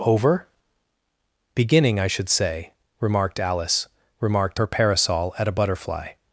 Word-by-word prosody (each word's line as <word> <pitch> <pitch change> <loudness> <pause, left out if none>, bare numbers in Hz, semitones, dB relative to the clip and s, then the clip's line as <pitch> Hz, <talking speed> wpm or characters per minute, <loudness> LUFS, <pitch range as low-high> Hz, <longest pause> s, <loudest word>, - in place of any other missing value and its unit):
'Over? 115 - +2 1.1
Beginning, 120 -3 +4
I 95 - +1
should 95 0 -3
say,' 85 -5 0 0.3
remarked 100 -3 -1
Alice, 90 -2 0 0.3
remarked 100 -2 -1
her 110 - 0
parasol 90 -5 +1
at 110 -1 -1
a - - -1
butterfly. 100 -3 -3
100 Hz, 125 wpm, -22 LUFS, 90-110 Hz, 1.1 s, Beginning